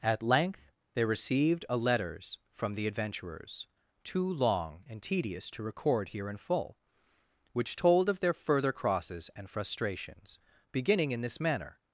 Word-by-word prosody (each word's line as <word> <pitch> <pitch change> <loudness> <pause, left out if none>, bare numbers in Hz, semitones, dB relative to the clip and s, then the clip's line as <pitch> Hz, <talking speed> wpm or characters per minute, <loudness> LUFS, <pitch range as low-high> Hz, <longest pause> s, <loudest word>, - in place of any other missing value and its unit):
At 110 0 +2
length 150 +11 +3 0.2
they 115 -2 +3
received 140 +9 +3
a 125 - +1
letters 115 -8 0
from 105 - -4
the 105 0 -1
adventurers, 105 0 -6 0.4
too 185 0 -1
long 95 - 0
and 110 -2 -13
tedious 105 - -2
to - - -9
record 110 -1 0
here 100 -1 -6
in 105 - -7
full, 105 - -2 0.7
which 120 -1 -1
told 180 +2 +6
of 200 -2 +2
their 175 -1 +3
further 140 -4 +2
crosses 85 -6 -2
and 100 -2 -13
frustrations, 105 -2 -4 0.3
beginning 150 +2 +3
in 120 -1 -3
this 120 +3 -2
manner. 155 -5 -1
120 Hz, 150 wpm, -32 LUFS, 105-155 Hz, 0.7 s, told